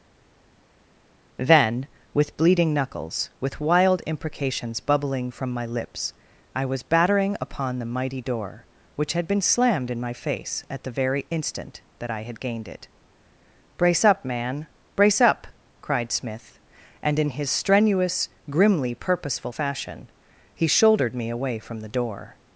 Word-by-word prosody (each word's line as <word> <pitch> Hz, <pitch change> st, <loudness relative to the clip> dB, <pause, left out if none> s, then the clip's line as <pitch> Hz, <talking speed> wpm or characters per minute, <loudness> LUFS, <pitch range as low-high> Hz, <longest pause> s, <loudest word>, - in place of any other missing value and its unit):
Then, 130 Hz, -2 st, +5 dB, 0.3 s
with 150 Hz, 0 st, +1 dB
bleeding 170 Hz, -1 st, +4 dB
knuckles, 130 Hz, -, -3 dB
with 135 Hz, +2 st, -4 dB
wild 180 Hz, +4 st, +4 dB
imprecations 135 Hz, -7 st, -4 dB
bubbling 135 Hz, -3 st, 0 dB
from 125 Hz, +1 st, -5 dB
my 120 Hz, -1 st, -4 dB
lips, 115 Hz, 0 st, -5 dB, 0.4 s
I 135 Hz, +1 st, -1 dB
was 130 Hz, -1 st, -3 dB
battering 195 Hz, +6 st, +3 dB
upon 130 Hz, -2 st, -4 dB
the 120 Hz, -, -5 dB
mighty 130 Hz, +2 st, -4 dB
door 115 Hz, -5 st, -6 dB, 0.3 s
which 150 Hz, +2 st, -2 dB
had 175 Hz, 0 st, -1 dB
been 200 Hz, +2 st, 0 dB
slammed 200 Hz, -, +3 dB
in 120 Hz, -1 st, -4 dB
my 120 Hz, -1 st, -4 dB
face -, -, -5 dB
at 135 Hz, -1 st, -8 dB
the 130 Hz, -, -6 dB
very 130 Hz, +2 st, -1 dB
instant 160 Hz, -3 st, -5 dB, 0.2 s
that 120 Hz, -, -7 dB
I 110 Hz, -1 st, -5 dB
had 120 Hz, -1 st, -11 dB
gained 115 Hz, -4 st, -5 dB
it. -, -, -14 dB, 0.9 s
"Brace 175 Hz, +2 st, +4 dB
up, 195 Hz, -8 st, +5 dB
man! 125 Hz, +5 st, -4 dB, 0.3 s
Brace 200 Hz, 0 st, +5 dB
up!" -, -, +4 dB, 0.3 s
cried 120 Hz, -1 st, -2 dB
Smith, 110 Hz, -2 st, -5 dB, 0.4 s
and 150 Hz, 0 st, 0 dB
in 150 Hz, -1 st, +2 dB
his 145 Hz, +1 st, -4 dB
strenuous, 195 Hz, -3 st, +3 dB, 0.2 s
grimly 155 Hz, -, +3 dB
purposeful 145 Hz, -5 st, -3 dB
fashion, 140 Hz, +2 st, -5 dB, 0.5 s
he 165 Hz, -, 0 dB
shouldered 180 Hz, -, +5 dB
me 115 Hz, -1 st, -3 dB
away 120 Hz, 0 st, -3 dB
from 110 Hz, 0 st, -10 dB
the 110 Hz, -, -10 dB
door. 120 Hz, -3 st, -5 dB
135 Hz, 145 wpm, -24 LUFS, 120-165 Hz, 0.9 s, Then